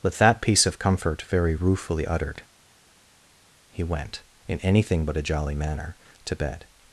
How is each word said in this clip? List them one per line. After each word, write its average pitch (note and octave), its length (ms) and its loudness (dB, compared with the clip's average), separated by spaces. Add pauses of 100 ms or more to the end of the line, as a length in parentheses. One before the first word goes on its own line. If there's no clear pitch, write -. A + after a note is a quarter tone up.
With F#2+ 140 -2
that A2 240 6
piece - 240 4
of F2+ 140 -2
comfort, F#2 440 0
very E2+ 320 2
ruefully F2 540 0
uttered, D#2+ 360 -4 (1300)
he F2+ 120 -6
went, E2 380 -6 (260)
in D#2+ 140 -4
anything F#2 460 2
but D2+ 100 -2
a D2+ 60 -2
jolly D2 320 -2
manner, D2+ 420 -6 (300)
to - 80 -4
bed. D2+ 320 -6 (260)